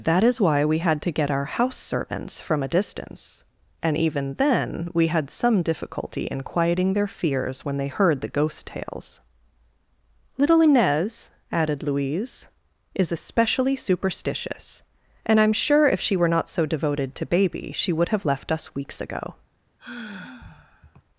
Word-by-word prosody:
That 170 +5 +3
is 245 +1 +4
why 150 -6 +4
we 155 +1 +2
had 160 -3 +1
to 175 - 0
get 150 -2 -1
our 140 -1 0
house 240 - 0
servants - - -3
from 150 -4 -1
a - - -2
distance, 180 +7 -4 0.4
and 160 -2 +1
even 145 -4 -1
then 250 - 0
we 165 -1 +4
had 160 -4 -1
some 235 -1 +2
difficulty 165 -2 -4
in 135 - -5
quieting 170 +5 +1
their 205 0 +1
fears 135 -9 -2
when 140 -2 -3
they 140 0 -2
heard 155 -1 +2
the - - -5
ghost 150 +1 -2
tales. - - -9 1.2
Little 325 +4 +5
Inez," 225 - +3 0.2
added 155 -3 0
Louise, 145 - -3 0.5
"is 185 -3 +1
especially 230 - +2
superstitious, 190 -6 -2 0.4
and 220 -1 +5
I'm 215 0 +5
sure 295 +6 +5
if - - +1
she 200 - +1
were 175 -2 +3
not 165 0 +1
so 165 -3 +1
devoted 145 -3 -2
to - - -3
baby 185 +1 0
she 185 - 0
would 170 +1 +1
have 210 -5 -1
left 140 +2 -1
us 160 -3 -2
weeks 140 0 -3
ago." - - -7
170 Hz, 155 wpm, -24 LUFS, 145-205 Hz, 1.2 s, Little